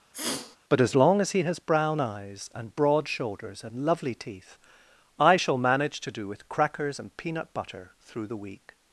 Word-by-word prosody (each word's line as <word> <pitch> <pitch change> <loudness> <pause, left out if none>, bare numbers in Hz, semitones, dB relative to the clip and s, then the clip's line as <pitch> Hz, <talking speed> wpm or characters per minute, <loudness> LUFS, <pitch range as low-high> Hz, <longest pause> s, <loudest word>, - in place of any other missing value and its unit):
But 140 - +4
as 125 +2 +3
long 175 +9 +7
as 195 - 0
he 190 -2 +2
has 170 -1 -3
brown 155 -2 +1
eyes 100 -5 -7
and 115 -4 -13
broad 145 0 +3
shoulders 100 -5 -6
and 120 +5 -8
lovely 155 -7 0
teeth 100 -5 -15 0.6
I 170 +5 +8
shall 155 - +1
manage 130 +4 +1
to 135 - -7
do 110 -4 -9
with 100 - -13
crackers 150 -2 -1
and 105 - -15
peanut 160 -1 -7
butter - - -10
through 110 -2 -9
the 120 - -7
week. 100 -1 -15
135 Hz, 180 wpm, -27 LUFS, 110-155 Hz, 0.6 s, I